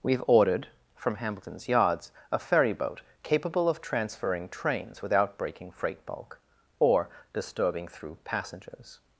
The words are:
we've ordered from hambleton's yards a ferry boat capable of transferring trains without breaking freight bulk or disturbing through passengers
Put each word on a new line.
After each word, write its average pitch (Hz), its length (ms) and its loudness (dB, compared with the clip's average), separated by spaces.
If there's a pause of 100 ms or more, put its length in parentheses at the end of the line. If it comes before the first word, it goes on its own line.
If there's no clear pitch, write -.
we've 131 240 2
ordered 104 400 6 (280)
from 113 200 -2
hambleton's 98 520 -8
yards 98 440 2 (200)
a 120 80 0
ferry 139 340 2
boat - 280 -6 (220)
capable 170 460 0
of 160 120 -4
transferring 95 680 -4
trains - 540 -4
without 101 360 2
breaking 90 340 -6
freight - 360 -6
bulk - 340 -10 (400)
or 107 300 4 (240)
disturbing 87 560 -4
through - 360 -14
passengers - 760 -10 (220)